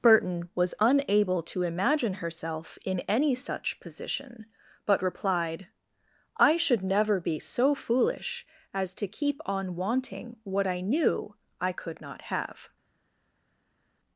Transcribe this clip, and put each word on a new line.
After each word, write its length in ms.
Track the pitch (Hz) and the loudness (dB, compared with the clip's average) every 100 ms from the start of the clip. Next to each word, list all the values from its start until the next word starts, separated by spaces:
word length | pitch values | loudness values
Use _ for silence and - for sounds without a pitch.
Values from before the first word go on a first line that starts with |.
Burton 480 | 240 220 180 175 170 | 8 6 4 -4 -4
was 180 | - 180 - | 0 0 2
unable 640 | 226 277 - 208 190 180 | 4 4 4 2 4 0
to 220 | 160 185 | -2 -2
imagine 500 | 180 170 214 302 220 | -2 0 0 0 -2
herself 640 | 185 170 - 165 160 - - | -2 -2 -2 -2 -6 -8 -8
in 160 | - 185 | -4 -2
any 340 | - 220 302 | 0 0 2
such 460 | 247 - 151 - - | 0 -2 -4 -6 -8
position, 680 | 160 151 - - - - 214 _ _ _ - | -10 -8 -6 -6 -8 -14 -16 _ _ _ 0
but 160 | 185 | 2
replied: 640 | 185 - 196 180 165 160 175 _ _ _ _ _ _ - | 2 -2 -2 0 -2 -6 -12 _ _ _ _ _ _ 2
"I 200 | 247 330 | 4 4
should 280 | - 226 | 2 2
never 340 | 185 196 214 196 | 2 2 2 0
be 220 | 170 156 | 0 -2
so 340 | - - 262 | 0 2 2
foolish 720 | 277 - 247 208 - - - - - _ | 2 0 2 2 0 -6 -8 -12 -20 _
as 220 | 196 190 | -2 -2
to 140 | - 202 | -2 -4
keep 320 | - 285 277 | -2 -2 -2
on 300 | - 196 185 | -2 -2 -2
wanting 600 | 170 190 254 254 - 202 - | -2 0 0 -2 -6 -10 -12
what 240 | - 190 190 | -2 0 0
I 140 | 180 | 0
knew 520 | 185 302 277 170 - - _ _ | 0 2 2 2 -6 -14 _ _
I 120 | 185 | -4
could 280 | 180 - 160 | -2 -8 -8
not 220 | 143 117 | -12 -12
have." 480 | - 180 - - - _ _ _ _ _ _ _ _ _ _ _ _ _ _ | -6 -4 -4 -10 -18 _ _ _ _ _ _ _ _ _ _ _ _ _ _